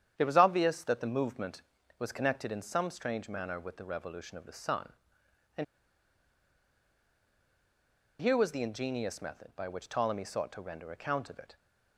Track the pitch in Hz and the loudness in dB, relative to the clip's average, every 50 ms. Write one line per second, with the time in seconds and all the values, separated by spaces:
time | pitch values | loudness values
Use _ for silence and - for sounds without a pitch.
0 | _ _ _ - 151 135 139 170 180 196 175 180 170 165 160 - - - 120 - | _ _ _ 0 0 6 10 10 10 10 8 4 4 4 2 0 0 0 0 0
1 | - 113 120 135 139 120 - - 101 92 - - _ _ _ _ _ _ _ _ | 0 0 2 2 0 0 -2 -4 -6 -6 -6 -12 _ _ _ _ _ _ _ _
2 | 120 110 - - 131 139 131 - - 113 107 104 101 - - 170 180 180 - - | -6 -6 -2 0 2 2 2 0 -4 -4 -4 -4 -6 0 0 0 0 0 -4 -4
3 | - 123 117 110 101 - 101 98 92 90 90 87 85 90 87 - 98 92 87 85 | -2 -2 -2 -2 -4 -4 -6 -4 -4 -4 -4 -6 -6 -8 -10 -10 -6 -6 -6 -4
4 | - 90 82 87 82 - - 85 82 - - - - - 139 90 - - - _ | -4 -6 -8 -8 -10 -10 -12 -12 -12 -12 -16 -8 -4 -2 -2 -2 -4 -10 -18 _
5 | _ _ _ _ _ _ _ _ _ _ _ - 151 _ _ _ _ _ _ _ | _ _ _ _ _ _ _ _ _ _ _ -6 -6 _ _ _ _ _ _ _
6 | _ _ _ _ _ _ _ _ _ _ _ _ _ _ _ _ _ _ _ _ | _ _ _ _ _ _ _ _ _ _ _ _ _ _ _ _ _ _ _ _
7 | _ _ _ _ _ _ _ _ _ _ _ _ _ _ _ _ _ _ _ _ | _ _ _ _ _ _ _ _ _ _ _ _ _ _ _ _ _ _ _ _
8 | _ _ _ - 156 240 262 247 220 160 151 135 120 113 107 127 131 131 131 120 | _ _ _ 0 2 4 6 6 4 4 2 -2 -2 -2 -2 -2 -2 -2 0 0
9 | 113 98 - - - 80 73 - - - _ - 95 92 90 92 - - - 123 | 0 -2 -4 -4 -8 -8 -8 -10 -16 -16 _ -6 -6 -6 -6 -8 -8 -4 0 0
10 | 117 113 107 101 95 - - 110 78 - - 107 90 92 82 82 85 82 82 - | 2 2 0 -2 -6 -4 -4 -4 -4 -4 -6 -10 -10 -10 -10 -10 -10 -12 -12 -8
11 | - 147 143 139 117 - - - - - - _ _ _ _ _ _ _ _ | -2 -2 -2 -2 -2 -6 -14 -16 -16 -18 -20 _ _ _ _ _ _ _ _